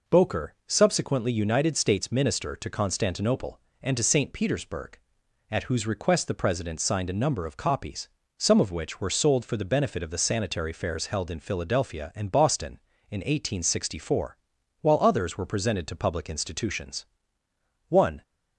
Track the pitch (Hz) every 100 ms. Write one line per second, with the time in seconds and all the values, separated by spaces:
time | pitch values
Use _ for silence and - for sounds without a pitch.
0 | _ 170 180 85 76 _ - - 208 -
1 | - 135 113 113 104 120 160 143 - 98
2 | - 120 135 - 73 71 - - 101 -
3 | 101 85 107 127 69 - _ _ - 123
4 | - 151 131 - 208 101 - 78 64 -
5 | _ _ _ _ _ 107 - 123 110 104
6 | - 175 - - 110 87 85 80 - 98
7 | 90 95 139 113 82 - 165 139 76 -
8 | - _ _ _ - 214 110 85 80 -
9 | 95 - 156 131 - 113 95 135 143 -
10 | 82 82 - - 92 - 80 78 92 78
11 | - 104 85 80 - 92 85 123 131 80
12 | 73 - 101 127 151 - 71 62 _ _
13 | _ 104 107 151 - 95 82 113 - -
14 | - 131 65 - _ _ _ _ 151 151
15 | 208 165 85 - 87 104 101 101 80 85
16 | 98 82 - 78 - 80 107 - 69 -
17 | - _ _ _ _ _ _ _ _ 180
18 | 120 71 _ _ _